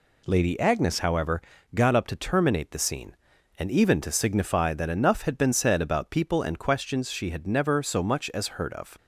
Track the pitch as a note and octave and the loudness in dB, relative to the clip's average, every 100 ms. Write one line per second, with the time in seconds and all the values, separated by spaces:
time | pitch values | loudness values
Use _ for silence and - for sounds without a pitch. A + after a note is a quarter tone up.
0 | _ _ - F#2 F2 - F3 A#3 G#2+ - | _ _ 0 2 2 2 0 2 0 2
1 | F2 E2+ D#2 E2+ - - _ F#2 B2 B2 | 0 0 0 -2 -4 -20 _ 2 4 4
2 | - - - F#3 E3 E2+ D2 D2+ - C#2 | 0 -8 0 2 2 2 -4 -4 -4 -4
3 | G1+ _ _ _ _ - F#2+ C#3 G#3+ F#2+ | -10 _ _ _ _ -8 0 4 4 4
4 | D#2+ - A2 G2+ F#2 F#2 E2 D#2 E2 E2+ | 0 -2 0 0 2 2 0 0 -2 2
5 | D3+ G#3+ - C3 C3+ A#2+ B2+ F2+ D#2 D#2 | 2 2 -4 0 0 2 2 2 2 -2
6 | C#2+ D#3+ E3 E3 D#2+ E2 - C#3 - C3+ | -2 -4 -2 -2 -2 -4 -2 -2 -2 -6
7 | B2+ - F#2+ E2 E2+ B2+ D3 D3 C#3+ G2+ | -4 -6 -6 -6 -2 -2 0 -2 -2 -2
8 | F#2 C#3 - G#2 - - D#2+ - - - | 0 -2 -4 -6 -6 -6 -6 -6 -16 -18